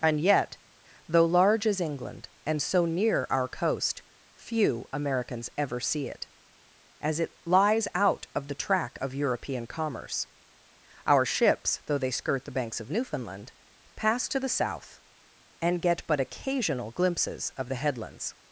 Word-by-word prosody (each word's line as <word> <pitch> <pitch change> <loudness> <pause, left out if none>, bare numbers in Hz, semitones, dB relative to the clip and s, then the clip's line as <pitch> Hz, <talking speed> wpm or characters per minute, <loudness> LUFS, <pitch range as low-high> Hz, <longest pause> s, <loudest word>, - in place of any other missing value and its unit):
And 160 -1 +4
yet, 195 +6 +4 0.5
though 165 +1 +6
large 195 +6 +5
as 205 -3 +2
England, 150 -7 -5 0.2
and 155 0 0
so 180 +2 +3
near 185 +7 +1
our 130 -1 +1
coast, - - -1 0.3
few 205 - 0
Americans 130 -4 -3
ever 130 -4 -2
see 145 +3 -1
it, - - -8 0.7
as 155 +2 0
it 165 - -3
lies 205 +5 +5
out 200 +2 +2
of 140 - -3
the 145 - -5
track 180 -3 0
of 135 0 -4
European 130 -2 -2
commerce. 155 +2 -4 0.8
Our - - +6
ships, - - +3
though 145 -1 +1
they 130 -2 -2
skirt 135 +2 -1
the - - -10
Banks 120 -3 -3
of 115 - -10
Newfoundland, 125 - -4 0.4
pass 220 +3 +2
to 270 - 0
the 265 - -2
south, - - -2 0.6
and 175 0 +1
get 170 -1 +1
but 150 -3 +2
occasional 150 - -2
glimpses 180 +3 0
of 130 -2 -5
the 135 -1 -3
headlands. 130 -5 -3
150 Hz, 150 wpm, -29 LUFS, 130-185 Hz, 0.8 s, though